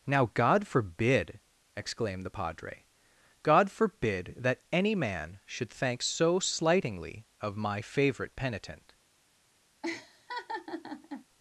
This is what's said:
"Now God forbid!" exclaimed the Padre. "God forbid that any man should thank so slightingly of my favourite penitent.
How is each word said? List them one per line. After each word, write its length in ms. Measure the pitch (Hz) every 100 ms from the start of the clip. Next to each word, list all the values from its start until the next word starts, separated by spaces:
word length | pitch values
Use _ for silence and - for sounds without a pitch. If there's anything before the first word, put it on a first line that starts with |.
| -
"Now 240 | 139 120
God 320 | - 120 196
forbid!" 720 | 208 135 101 82 113 131 85 - _ _ _ -
exclaimed 480 | - - 110 92
the 60 | 92
Padre. 540 | - 82 82 - - _ _ _ _ _ _
"God 260 | - 160 202
forbid 640 | - 220 _ 113 95 90
that 280 | - 127 127 _
any 240 | 170 208
man 460 | 208 120 90 78 98
should 240 | - - 123
thank 340 | - 131 123
so 380 | - - 165 180
slightingly 880 | - - 165 185 139 92 76 - - _
of 160 | 107 101
my 260 | 107 104
favourite 540 | - - 139 - 95 -
penitent. 580 | 131 101 - - - _ _ _ _ _ _ _ _ _ 330 320 - _ _ 494 - 415 - 330 - 285 - 262 - _